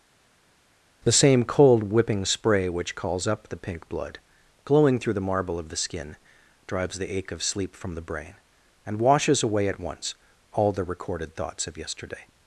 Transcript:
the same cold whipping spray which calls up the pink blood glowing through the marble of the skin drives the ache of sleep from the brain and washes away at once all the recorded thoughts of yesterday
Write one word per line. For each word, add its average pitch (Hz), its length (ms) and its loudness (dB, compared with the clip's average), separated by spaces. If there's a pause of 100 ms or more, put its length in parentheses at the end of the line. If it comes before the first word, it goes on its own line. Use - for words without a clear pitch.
(1040)
the 120 60 4
same 131 320 6
cold 117 480 6
whipping 110 320 2
spray 95 460 0
which 87 260 -6
calls 90 320 -4
up 107 220 -4
the - 80 -10
pink 85 320 -10
blood 76 300 -8 (440)
glowing 139 360 4
through 110 160 -2
the 98 60 -2
marble 95 380 -2
of 80 80 -10
the 80 80 -14
skin 78 400 -8 (500)
drives 92 320 -4
the 92 160 -6
ache 95 200 -6
of 82 100 -8
sleep - 320 -4
from 90 200 -10
the 80 60 -8
brain 82 340 -10 (500)
and 104 160 -6
washes 143 420 4
away 104 240 0
at 95 140 -4
once - 340 -10 (380)
all 104 180 2
the 95 140 -4
recorded 82 500 -8
thoughts - 320 -8
of 78 100 -14
yesterday - 500 -12 (200)